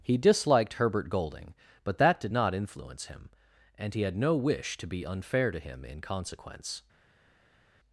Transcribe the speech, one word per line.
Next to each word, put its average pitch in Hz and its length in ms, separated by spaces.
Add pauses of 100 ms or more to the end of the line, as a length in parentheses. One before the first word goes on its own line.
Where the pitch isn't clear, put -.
He 127 160
disliked 139 560
Herbert 110 360
Golding, 78 440 (300)
but 98 160
that 170 200
did 101 140
not 107 240
influence 82 520
him, 85 240 (460)
and 104 180
he 110 80
had 95 140
no 147 180
wish 123 420
to - 100
be 90 200
unfair 98 440
to 82 80
him 65 260
in 69 160
consequence. - 840 (1120)